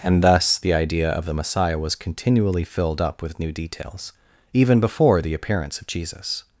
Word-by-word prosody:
and 90 -1 +3
thus 90 0 +6
the 90 -2 0
idea 80 0 0
of 80 0 -3
the 80 - -5
Messiah 80 +1 -1
was 80 0 -2
continually 95 0 0
filled 85 -3 -3
up - - -3
with 80 -1 -10
new 80 -1 -5
details, 80 +1 -10 0.4
even 125 -1 +5
before 115 - +4
the 80 0 -5
appearance 80 -2 -4
of - - -20
Jesus?! 85 -1 -6
85 Hz, 180 wpm, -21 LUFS, 80-95 Hz, 0.4 s, thus